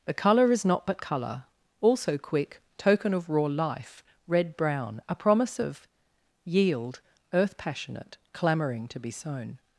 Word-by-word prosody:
The - - -3
colour 240 +5 +6
is 230 -5 +2
not 180 -1 +2
but 195 -2 -3
colour, 130 -3 -5 0.4
also 235 - +4
quick 145 0 -4 0.2
Token 205 0 +4
of 175 -2 -3
raw 150 -1 +3
life, 150 -3 -4 0.2
red 175 -1 +1
brown, 135 -9 -2
a 175 - -2
promise 215 +6 +3
of - - -5 0.6
Yield, 170 -10 +1 0.3
earth 185 +1 +2
passionate, 150 -6 -9 0.2
clamouring 155 -10 0
to 130 - -11
be 120 -2 -8
sown. 130 -3 -9
160 Hz, 145 wpm, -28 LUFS, 135-195 Hz, 0.6 s, colour